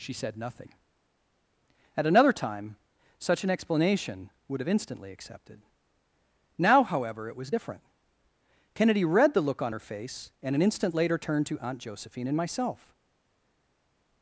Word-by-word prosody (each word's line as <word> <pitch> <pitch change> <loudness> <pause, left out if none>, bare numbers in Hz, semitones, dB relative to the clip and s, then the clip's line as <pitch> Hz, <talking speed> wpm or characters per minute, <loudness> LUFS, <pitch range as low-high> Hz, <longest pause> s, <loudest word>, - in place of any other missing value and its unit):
She 130 - -9
said 110 -3 -7
nothing. 115 +1 -12 1.2
At 155 - 0
another 245 - +8
time, 105 - -8 0.4
such 175 +1 -1
an 190 - -1
explanation 165 - -1 0.2
would 135 -1 -5
have 185 +9 0
instantly 115 - -6
accepted. - - -18 1.0
Now, 250 - +7
however, 115 - -5
it - - -12
was 130 +1 -11
different. 230 - -5 0.9
Kennedy 215 -2 +4
read 225 - +5
the 195 - +3
look 140 -4 -3
on 120 - -3
her 110 - -8
face, 105 +4 -11
and 135 0 -3
an 145 - +2
instant 205 -2 +1
later 165 +1 +2
turned 150 -2 -2
to 155 - -5
Aunt 125 +2 -7
Josephine 115 +2 -10
and 145 - -2
myself. 175 +10 -4
150 Hz, 150 wpm, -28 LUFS, 120-185 Hz, 1.2 s, another